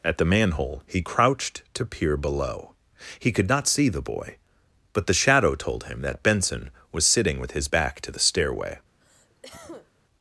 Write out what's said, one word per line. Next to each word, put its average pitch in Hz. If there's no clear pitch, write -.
At 82
the 82
manhole 82
he 92
crouched -
to 123
peer 78
below. 71
He 127
could 98
not 139
see 143
the 78
boy, -
but 104
the 98
shadow 107
told 58
him 57
that 65
Benson 92
was -
sitting 92
with 62
his 69
back 78
to -
the -
stairway. 60